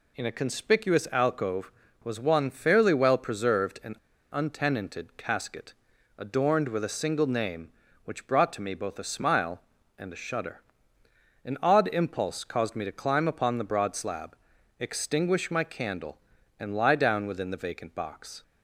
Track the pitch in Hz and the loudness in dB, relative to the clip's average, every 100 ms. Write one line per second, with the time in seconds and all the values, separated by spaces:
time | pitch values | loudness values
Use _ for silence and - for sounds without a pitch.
0 | _ - 117 - 135 - - - 190 165 | _ -6 -6 -2 -4 -4 2 2 6 2
1 | - 127 123 - 98 92 - _ _ _ | 2 2 2 2 -2 -2 -6 _ _ _
2 | 117 107 135 156 135 - 160 208 214 143 | -10 -2 2 2 2 -2 4 6 6 6
3 | 131 127 - 104 120 104 95 - 110 107 | 6 4 2 0 2 2 0 -4 -12 -14
4 | _ _ _ 143 151 - 147 131 95 95 | _ _ _ -4 -4 -2 0 0 -4 -10
5 | 82 - - 107 - - - _ _ _ | -12 -10 -4 -4 -4 -14 -16 _ _ _
6 | _ - 101 131 139 156 139 110 104 - | _ -14 -4 0 2 2 0 -2 -4 -4
7 | 156 156 143 123 104 82 80 _ _ _ | -2 0 2 2 -2 -6 -14 _ _ _
8 | - - - 135 165 - 101 92 101 - | -14 -14 0 2 2 -2 -8 -6 -8 -8
9 | 98 - 143 147 85 90 _ _ _ _ | -10 -2 2 2 0 -8 _ _ _ _
10 | 98 85 - 120 90 - _ _ _ _ | -14 -12 -6 -6 -6 -12 _ _ _ _
11 | _ _ _ _ - 139 170 202 190 170 | _ _ _ _ -10 -2 6 6 6 0
12 | 165 - 95 - - 123 113 113 98 - | 0 0 -2 -4 -4 0 0 -2 -6 -4
13 | 139 143 160 - 123 120 101 104 101 - | 0 2 0 0 0 0 0 0 0 -2
14 | 107 82 80 _ _ _ _ _ 117 - | -6 -6 -10 _ _ _ _ _ -8 -6
15 | - 151 175 185 - 165 156 - 117 90 | -2 0 2 0 0 -4 -4 -6 -6 -4
16 | 78 - _ _ _ _ 107 104 120 151 | -8 -12 _ _ _ _ -6 2 4 4
17 | 131 104 101 95 92 92 90 85 85 - | 4 2 -2 -4 -6 -4 -6 -8 -10 -8
18 | 80 73 - - _ _ | -8 -10 -18 -18 _ _